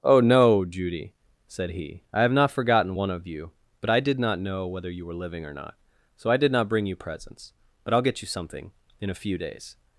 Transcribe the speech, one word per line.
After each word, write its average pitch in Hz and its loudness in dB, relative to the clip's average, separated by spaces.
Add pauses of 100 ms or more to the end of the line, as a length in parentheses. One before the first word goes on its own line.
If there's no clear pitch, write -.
"Oh, 135 8
no, 120 6
Judy," 87 -8 (340)
said 90 -8
he, 80 -12 (100)
"I 107 0
have 120 4
not 139 4
forgotten 113 2
one 98 -2
of 87 -6
you, 80 -10 (300)
but 107 -2
I 117 4
did 135 0
not 110 0
know 95 -4
whether 90 -8
you 87 -10
were 85 -10
living 85 -8
or 73 -12
not, 71 -14 (400)
so - -4
I 120 4
did 139 4
not 117 2
bring 107 2
you 95 -4
presents, - -14 (300)
but 107 -2
I'll 120 4
get 127 -2
you - -12
something, 85 -10 (300)
in 98 -4
a 92 -6
few 95 -4
days. - -10 (240)